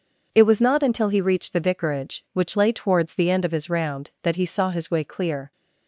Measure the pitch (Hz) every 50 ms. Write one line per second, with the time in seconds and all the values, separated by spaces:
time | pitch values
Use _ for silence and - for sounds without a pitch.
0 | _ _ _ _ _ _ _ 220 220 208 220 208 233 247 277 302 294 254 220 -
1 | 220 208 202 202 175 190 185 180 - - - 175 160 185 180 - - 156 143 139
2 | 135 - - - _ _ _ 180 175 - - 202 202 220 226 - - 202 185 175
3 | 165 - - - 170 175 185 185 180 160 165 156 - - 170 170 160 151 139 139
4 | 143 - _ _ - 170 170 175 185 175 - - 190 185 175 170 160 - 170 160
5 | 151 - - - 185 170 151 139 131 - _ _ _ _ _ _ _